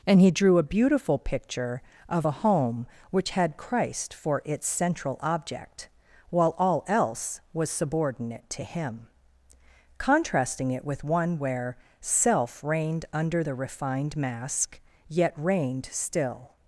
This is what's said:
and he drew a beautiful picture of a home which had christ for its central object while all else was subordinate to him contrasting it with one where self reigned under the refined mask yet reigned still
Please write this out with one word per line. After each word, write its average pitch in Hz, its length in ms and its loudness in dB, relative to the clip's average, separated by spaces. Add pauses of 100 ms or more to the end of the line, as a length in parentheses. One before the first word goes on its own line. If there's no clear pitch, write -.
and 196 140 8
he 185 120 10
drew 185 260 6
a 170 60 6
beautiful 214 540 2
picture 123 640 -4 (280)
of 160 180 0
a 156 60 2
home 127 560 2 (240)
which 185 200 -2
had 170 260 0
christ - 580 -4
for 143 300 -2
its - 220 -6
central 170 540 -2
object 156 680 -6 (420)
while 165 280 4
all 180 280 2
else 165 540 0 (120)
was 160 180 -2
subordinate 135 800 -2
to - 120 -8
him 117 440 -6 (920)
contrasting 151 720 0
it 127 140 -4
with 143 220 -6
one 170 340 0
where 123 380 -4 (240)
self - 640 0
reigned 156 500 -2
under 160 300 0
the 151 140 -2
refined 135 640 -4
mask 127 640 -4 (280)
yet 165 300 0
reigned 147 540 -2
still 127 640 -4 (140)